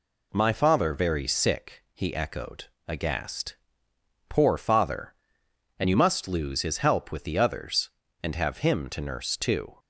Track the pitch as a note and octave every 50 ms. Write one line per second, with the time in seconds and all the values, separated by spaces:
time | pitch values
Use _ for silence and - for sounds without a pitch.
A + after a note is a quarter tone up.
0 | _ _ _ _ _ _ - G2 G#2+ A2+ A2 - C#3+ D#3 D#3+ B2+ F2+ D#2 D2 C#2+
1 | F2+ E2+ D#2+ D2 C2+ C2+ - - - A#2 E2 - _ - - - _ _ _ -
2 | G2 F2 - D2+ D#2 - - D2 - - - - - _ _ _ _ - E2 -
3 | - D#2+ C2+ - A1+ - - - - - - _ _ _ _ _ _ _ _ _
4 | _ _ _ _ _ _ - - D3+ B2 E2+ D2+ - - A2 A2 G2 C#2 - -
5 | - - _ _ _ _ _ _ _ _ _ _ _ _ _ _ F#2+ F#2 F#2 A2
6 | E3 F3+ - - - F#2+ F2+ E2 D2+ C#2 C2+ - - D#2+ D#2 - - D3 B2+ E2+
7 | - - - D2+ - D#2 D2+ F2+ A#2+ G#2 D2 - - - - - - - _ _
8 | _ _ _ _ - E2 D2 E2+ E2 D2 C#2 - - E3 D3 F2+ C#2 B1+ - -
9 | D2 C#2+ B1+ B1 - - - - - - G#2+ D2 G1+ - - _ _